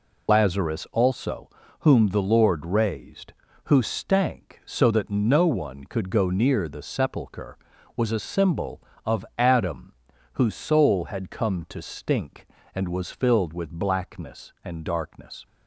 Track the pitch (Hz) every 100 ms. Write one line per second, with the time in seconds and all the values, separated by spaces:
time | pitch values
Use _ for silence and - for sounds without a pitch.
0 | _ _ - 107 104 95 82 78 - 117
1 | 123 - - 60 60 _ - _ 156 127
2 | 107 101 95 117 107 82 80 101 110 71
3 | 65 - - _ _ _ - 139 117 -
4 | - 190 151 71 _ - - - 127 107
5 | 98 101 107 147 175 110 73 69 69 -
6 | 95 107 92 92 127 123 80 73 - -
7 | 131 - 69 - 62 - _ _ _ -
8 | 110 110 - - 196 120 69 67 _ -
9 | - 110 - - 123 127 95 64 60 _
10 | _ _ _ - 120 - - 156 139 95
11 | 82 98 95 - 113 92 80 90 - -
12 | - 135 73 - _ _ _ - 92 87
13 | 90 - 123 113 85 82 82 80 98 92
14 | 90 - 78 - - _ 92 82 80 85
15 | 80 - - - - _